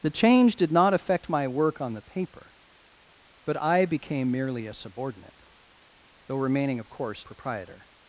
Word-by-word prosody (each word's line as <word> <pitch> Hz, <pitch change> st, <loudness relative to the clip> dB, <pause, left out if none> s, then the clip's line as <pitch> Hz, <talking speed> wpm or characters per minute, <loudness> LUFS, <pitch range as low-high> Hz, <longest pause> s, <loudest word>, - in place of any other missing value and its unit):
The 155 Hz, -, 0 dB
change 235 Hz, +8 st, +7 dB
did 175 Hz, -4 st, +1 dB
not 180 Hz, +4 st, +6 dB
affect 180 Hz, 0 st, 0 dB
my 145 Hz, -4 st, 0 dB
work 155 Hz, +5 st, 0 dB
on 125 Hz, -4 st, -4 dB
the 105 Hz, -, -10 dB
paper, 185 Hz, -, -9 dB, 0.9 s
but 150 Hz, 0 st, -3 dB
I 175 Hz, +5 st, +4 dB
became 145 Hz, -6 st, -2 dB
merely 130 Hz, -2 st, -3 dB
a 105 Hz, -, -11 dB
subordinate, 115 Hz, -9 st, -11 dB, 0.8 s
though 135 Hz, -, -4 dB
remaining, 135 Hz, -1 st, 0 dB
of 110 Hz, -, -14 dB
course, -, -, -8 dB
proprietor. -, -, -10 dB
150 Hz, 155 wpm, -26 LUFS, 130-175 Hz, 0.9 s, change